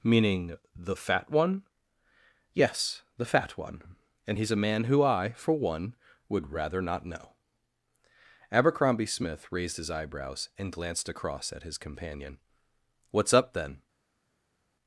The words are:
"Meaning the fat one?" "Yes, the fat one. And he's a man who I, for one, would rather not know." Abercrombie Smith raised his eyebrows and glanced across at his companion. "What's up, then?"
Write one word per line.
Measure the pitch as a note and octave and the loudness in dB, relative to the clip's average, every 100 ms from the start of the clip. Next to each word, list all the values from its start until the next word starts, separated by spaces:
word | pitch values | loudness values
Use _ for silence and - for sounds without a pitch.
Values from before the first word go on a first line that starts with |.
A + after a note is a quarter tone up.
"Meaning | A#2 A2+ G#2+ F#2+ F2 - _ | 6 6 6 2 -4 -10 _
the | - F2 | -12 -6
fat | F#2 - F#2 - | -6 0 0 2
one?" | D3+ E3+ G3 _ _ _ _ _ _ _ _ _ | 2 4 0 _ _ _ _ _ _ _ _ _
"Yes, | - C3+ - - - _ - | 2 4 2 -6 -6 _ -8
the | |
fat | A#2+ C3+ G#2 - | 2 2 0 -8
one. | D#2+ E2 F2+ - _ _ | -10 -10 -16 -20 _ _
And | - G#2 | -4 -2
he's | A2 | 2
a | G#2 | 2
man | G#2 G#2+ A2+ | 2 2 2
who | C#3+ | 4
I, | C#3+ G2+ G2+ | 4 2 0
for | - - | -4 -2
one, | D#3 G2+ D#2+ G2 - _ _ _ | 0 0 -2 -6 -10 _ _ _
would | G2 C#2+ | -4 -2
rather | D#2 D#2 F#2 | -4 -4 -2
not | F2 F2 F2 | -2 -4 -6
know." | E2 - _ _ _ _ _ _ _ _ _ - _ _ | -12 -14 _ _ _ _ _ _ _ _ _ -20 _ _
Abercrombie | A2 D3 - C3+ A2+ G#2 | 4 4 4 2 4 0
Smith | - E2+ D2+ - | -2 -4 -6 -6
raised | F2+ F2 - | -4 -4 -6
his | D#2 | -6
eyebrows | D#2+ D2+ D2 C2+ C#2 - - | -6 -6 -8 -8 -8 -10 -8
and | G2 | -8
glanced | E2 E2+ E2+ - | -6 -4 -4 -6
across | - E2 C#2+ - | -6 -6 -6 -8
at | - | -10
his | E2+ D#2 | -10 -10
companion. | - C#2+ E2 D2 C#2+ C#2+ _ _ _ _ _ _ _ | -12 -10 -10 -8 -12 -14 _ _ _ _ _ _ _
"What's | G#2 G#2 | 0 6
up, | B2 B2+ | 4 4
then?" | F2+ D2 C#2 _ _ _ _ _ _ _ _ _ _ | -6 -6 -10 _ _ _ _ _ _ _ _ _ _